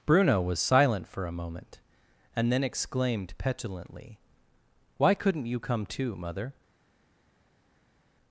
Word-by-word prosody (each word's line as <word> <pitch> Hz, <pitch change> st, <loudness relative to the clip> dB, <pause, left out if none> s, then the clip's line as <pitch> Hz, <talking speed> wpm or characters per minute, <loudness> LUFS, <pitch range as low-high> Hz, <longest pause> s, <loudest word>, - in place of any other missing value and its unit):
Bruno 150 Hz, -, +6 dB
was 90 Hz, -1 st, -2 dB
silent 130 Hz, -, +5 dB
for 95 Hz, -2 st, -6 dB
a -, -, -6 dB
moment, 85 Hz, 0 st, -9 dB, 0.6 s
and 115 Hz, +1 st, +2 dB
then 130 Hz, +2 st, +2 dB
exclaimed 120 Hz, -8 st, -2 dB
petulantly, 110 Hz, -9 st, -6 dB, 0.8 s
"Why 195 Hz, -, +6 dB
couldn't 190 Hz, -, 0 dB
you 120 Hz, +1 st, -3 dB
come 115 Hz, -2 st, -2 dB
too, 125 Hz, 0 st, -4 dB
mother?" 95 Hz, +10 st, -7 dB
115 Hz, 115 wpm, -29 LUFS, 90-130 Hz, 0.8 s, Bruno